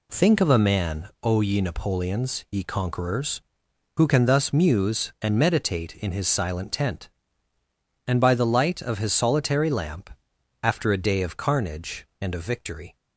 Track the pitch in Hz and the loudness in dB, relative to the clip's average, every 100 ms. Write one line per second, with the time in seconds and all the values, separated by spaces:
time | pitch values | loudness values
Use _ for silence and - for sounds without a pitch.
0 | _ - 202 214 170 123 101 98 85 78 | _ 2 4 4 4 4 4 2 0 -4
1 | 92 _ 117 110 101 101 92 - 104 92 | -8 _ 0 2 2 0 -2 -4 -4 -2
2 | 90 104 131 - - 101 92 - 92 - | -2 -2 -4 -8 -6 -6 -4 -4 -4 -4
3 | 87 107 147 - _ _ _ _ _ - | -4 -4 -4 -8 _ _ _ _ _ 0
4 | 156 131 123 139 - 143 180 110 98 110 | 2 4 4 2 2 2 4 4 0 -2
5 | - _ 107 107 160 170 - 85 82 - | -8 _ 0 2 2 2 -2 -6 -6 -8
6 | 104 90 92 - 90 90 95 - 139 80 | -6 -2 -2 -2 -2 -4 -6 -4 -4 -4
7 | - _ _ _ _ _ _ _ _ _ | -14 _ _ _ _ _ _ _ _ _
8 | - 123 127 123 120 120 151 175 123 104 | -2 4 4 4 4 2 2 -2 -6 -4
9 | 104 - 120 147 - 147 160 123 76 80 | -2 0 2 0 0 0 0 -2 -4 -10
10 | - - _ _ _ _ 113 - 110 98 | -14 -20 _ _ _ _ -2 0 0 2
11 | 98 98 90 - - 143 92 76 - - | 2 0 -2 -2 0 0 -2 -6 -10 -12
12 | - _ 98 87 87 123 - 76 85 _ | -16 _ -6 -6 -4 -6 -6 -12 -14 _
13 | _ | _